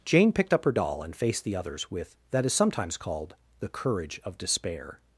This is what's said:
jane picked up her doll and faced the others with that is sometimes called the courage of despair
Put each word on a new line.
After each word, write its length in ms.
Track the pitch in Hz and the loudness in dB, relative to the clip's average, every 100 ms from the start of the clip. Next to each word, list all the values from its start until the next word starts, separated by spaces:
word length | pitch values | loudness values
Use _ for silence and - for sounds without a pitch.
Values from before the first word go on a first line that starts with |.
jane 280 | - 165 220 | 6 6 6
picked 200 | 202 190 | 4 2
up 120 | 175 | 2
her 60 | 143 | 4
doll 320 | 113 78 73 | 2 0 -4
and 120 | 80 | -8
faced 320 | - 117 110 | -2 0 0
the 120 | 110 95 | -4 -6
others 340 | 87 73 - | -6 -8 -8
with 240 | 90 85 _ _ | -8 -8 _ _
that 140 | 131 | 0
is 80 | 127 | 0
sometimes 440 | - 208 196 90 - | 4 2 2 -6 -6
called 380 | - 78 78 - _ _ | -6 -6 -6 -14 _ _
the 100 | - | -10
courage 520 | - 139 101 80 - | -4 -2 -2 -4 -8
of 140 | 101 90 | -10 -8
despair 640 | 92 - 95 80 64 - _ | -4 -4 -4 -8 -10 -16 _